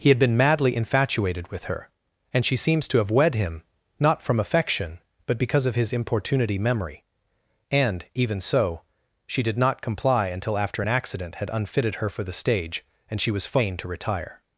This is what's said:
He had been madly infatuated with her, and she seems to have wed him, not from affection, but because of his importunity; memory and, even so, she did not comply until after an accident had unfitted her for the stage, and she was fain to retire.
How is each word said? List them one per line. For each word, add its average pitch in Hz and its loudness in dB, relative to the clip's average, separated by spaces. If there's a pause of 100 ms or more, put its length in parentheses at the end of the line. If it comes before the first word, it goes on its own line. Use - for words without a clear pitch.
He 143 4
had 131 8
been 120 4
madly 135 4
infatuated 110 0
with 95 -10
her, - -6 (420)
and 127 2
she 131 2
seems 160 2
to - 2
have 104 2
wed 139 4
him, 82 -2 (380)
not 151 2
from 120 0
affection, 101 -2 (300)
but 120 0
because 131 0
of 120 -2
his 120 0
importunity; 117 0
memory 98 -2 (680)
and, 117 0 (100)
even 107 0
so, 92 0 (460)
she - -2
did 110 -2
not 127 0
comply 113 0
until 92 -4
after 104 -2
an 101 -2
accident 95 -4
had - -6
unfitted 110 -2
her 107 -4
for - -6
the 90 -6
stage, 87 -2 (260)
and 107 -4
she 110 0
was 98 0
fain 101 0
to 87 -10
retire. 90 -6 (160)